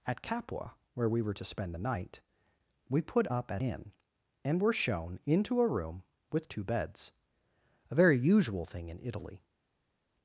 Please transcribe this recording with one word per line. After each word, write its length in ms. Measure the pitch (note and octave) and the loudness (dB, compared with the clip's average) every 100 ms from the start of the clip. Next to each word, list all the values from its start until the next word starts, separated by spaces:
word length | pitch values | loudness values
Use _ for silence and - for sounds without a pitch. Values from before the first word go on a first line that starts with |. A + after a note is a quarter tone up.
| - | -4
At 160 | B2 | -6
Capua, 500 | - A#3 - - - - _ | -4 -6 -4 -8 -8 -14 _
where 140 | - A2+ | -2 0
we 120 | A#2 | 2
were 120 | G#2 | 0
to 80 | G2 | -4
spend 320 | F#2+ - F#2 | -6 -6 -6
the 40 | E2+ | -4
night, 420 | A2+ G#2 - - _ _ _ _ _ _ _ | -4 -4 -6 -14 _ _ _ _ _ _ _
we 120 | C#3 | -2
put 300 | - A#3+ F#3 | 2 0 2
up 220 | B2 - | -2 -2
at 120 | G2 | -2
inn, 320 | B2+ D#2 G#2 _ _ _ _ _ | -2 -2 -10 _ _ _ _ _
and 160 | C3+ F3 | -2 2
were 140 | G#3 | 2
shown 460 | A3+ - F2+ E2+ F2+ - | 2 0 0 -4 -6 2
into 340 | E3+ G#3 A#3+ | 2 4 2
a 80 | A#3 | 2
room 340 | A#2 E2 F2+ - _ _ | 0 -2 -8 -14 _ _
with 160 | - - | -4 -4
two 160 | - | -8
beds 480 | G2 A#2 D#2+ - - _ _ _ _ _ _ _ _ | -2 -2 -2 -6 -12 _ _ _ _ _ _ _ _
a 40 | C3 | 6
very 220 | F3+ C3 | 8 8
usual 480 | C#3 G#3 C3 F#2+ E2 | 6 6 4 -2 -4
thing 240 | F2+ E2+ | -8 -10
in 100 | E2 | -8
Italy. 440 | A#2+ - D#2+ - _ _ _ _ _ _ _ _ | -8 -8 -10 -14 _ _ _ _ _ _ _ _